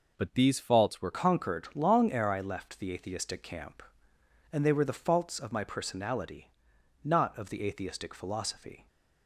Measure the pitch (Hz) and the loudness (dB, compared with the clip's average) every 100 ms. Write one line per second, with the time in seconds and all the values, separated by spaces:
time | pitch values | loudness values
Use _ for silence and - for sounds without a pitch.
0 | _ _ 101 123 135 131 - 117 101 - | _ _ -2 4 4 2 6 6 6 2
1 | 90 - 180 175 - 82 - 147 160 233 | -6 0 2 2 0 -6 -6 0 4 4
2 | 233 127 104 98 95 92 - - 95 90 | 4 2 0 0 -4 -8 -10 -10 -6 -6
3 | - 90 - 92 - 85 - - - _ | -6 -8 -6 -8 -10 -12 -12 -16 -20 _
4 | _ _ _ _ _ 147 147 147 135 - | _ _ _ _ _ 0 2 4 0 0
5 | - 170 170 - 123 107 98 - - 95 | 2 2 2 -10 -4 -4 -4 -6 -6 -6
6 | 104 123 80 76 - _ _ _ _ _ | -4 -4 -6 -12 -18 _ _ _ _ _
7 | 147 165 117 - 101 104 101 - 92 - | 0 2 2 -4 -8 -4 -4 -4 -8 -8
8 | 85 - 92 107 104 - - - _ _ | -10 -8 -6 -4 -6 -8 -16 -18 _ _
9 | _ _ | _ _